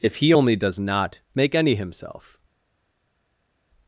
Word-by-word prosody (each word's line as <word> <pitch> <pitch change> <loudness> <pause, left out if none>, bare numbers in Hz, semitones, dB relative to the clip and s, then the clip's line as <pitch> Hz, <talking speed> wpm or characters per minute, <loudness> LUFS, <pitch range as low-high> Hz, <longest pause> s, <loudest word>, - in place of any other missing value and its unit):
"If - - -1
he 150 +3 +4
only 135 -8 +5
does 100 -1 -4
not 100 -1 -3 0.2
make 135 +3 0
any 155 -6 +2
himself! 95 -5 -13
110 Hz, 125 wpm, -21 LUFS, 100-140 Hz, 0.2 s, only